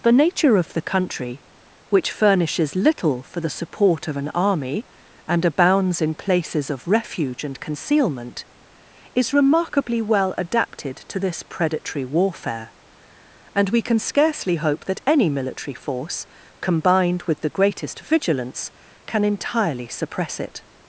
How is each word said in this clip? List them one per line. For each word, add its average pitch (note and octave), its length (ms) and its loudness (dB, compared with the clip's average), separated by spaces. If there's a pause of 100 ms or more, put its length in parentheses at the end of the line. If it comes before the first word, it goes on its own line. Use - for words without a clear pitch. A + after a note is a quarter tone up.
The A#3 80 6
nature C4+ 460 4
of F3 160 0
the - 80 -2
country, C#3 600 -4 (460)
which G3 200 2
furnishes F3+ 680 2
little F#3 460 2
for - 180 -10
the D#3 120 -2
support - 560 0
of C#3+ 100 -4
an C#3 120 -4
army E3+ 580 -2 (400)
and E3+ 180 2
abounds F3+ 560 4
in D#3 140 0
places E3+ 560 -2
of C3+ 160 -6
refuge E3+ 560 -2
and C3+ 160 -8
concealment, D3+ 840 -2 (720)
is B3+ 200 0
remarkably C#4 680 2
well G3+ 380 2
adapted F3 580 -4 (120)
to G3 100 -6
this F#3 220 -4
predatory D3+ 640 -4
warfare, C3+ 680 -2 (800)
and G3+ 160 2
we A3+ 120 2
can A3+ 180 0
scarcely C#4+ 560 0
hope D3+ 300 -2
that - 200 -4
any C#4 220 4
military C#3 460 -4
force, C3 520 -6 (360)
combined F3+ 640 2
with - 180 -2
the D3+ 80 -2
greatest F#3+ 500 -2
vigilance, C3+ 720 -2 (340)
can G#3 200 0
entirely G3 640 -2
suppress - 520 -6
it. - 240 -10 (240)